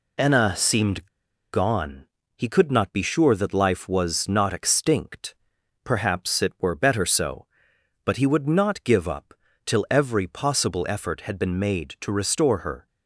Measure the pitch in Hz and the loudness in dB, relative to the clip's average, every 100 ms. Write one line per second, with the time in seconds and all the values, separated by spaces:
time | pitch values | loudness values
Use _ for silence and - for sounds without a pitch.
0 | _ - 139 135 107 87 - 117 104 92 | _ -2 2 4 2 0 0 2 0 -2
1 | _ _ _ _ _ 101 95 107 76 67 | _ _ _ _ _ -2 0 0 -4 -10
2 | - _ _ _ 120 - 156 120 98 104 | -20 _ _ _ 0 2 4 2 2 -2
3 | 92 - 156 101 98 98 98 92 - 92 | -2 2 4 4 0 2 2 2 -2 -2
4 | 87 80 - 104 98 90 - - - 135 | 0 -2 0 0 0 -2 -2 0 2 0
5 | 69 - - _ _ _ _ _ - 113 | -2 -14 -18 _ _ _ _ _ -4 -2
6 | 104 92 - - 95 _ 92 82 135 120 | 0 -2 -4 -2 -2 _ -4 0 0 0
7 | 87 - 76 67 - _ _ _ _ _ | 0 0 -2 -6 -18 _ _ _ _ _
8 | - 101 135 151 139 170 202 190 - 107 | -4 0 2 2 2 2 0 -2 2 2
9 | 85 73 _ - _ _ - 110 - 135 | 2 -8 _ -20 _ _ -2 -2 2 2
10 | 139 110 92 - 143 131 107 90 - 101 | 2 -2 -4 -4 -2 0 -2 -2 -4 -4
11 | - 80 - 95 92 90 104 92 69 - | -6 -6 -8 -4 -2 0 -2 -2 -6 -10
12 | - 101 98 - 151 95 82 64 _ _ | -4 -2 -2 0 2 2 -2 -10 _ _